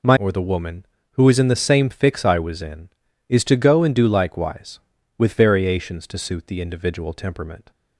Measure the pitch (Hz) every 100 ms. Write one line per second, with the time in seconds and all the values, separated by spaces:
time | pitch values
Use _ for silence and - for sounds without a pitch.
0 | 123 131 98 92 92 90 85 85 - _
1 | _ - 131 123 127 123 - 139 135 -
2 | 139 - 101 87 82 85 80 78 85 _
3 | _ _ _ 120 - 131 143 160 165 120
4 | 117 101 90 - 82 - - - _ _
5 | _ - 113 - 110 98 92 92 - 85
6 | - 98 - 90 - 90 87 85 90 85
7 | 80 82 98 87 82 85 _ _ _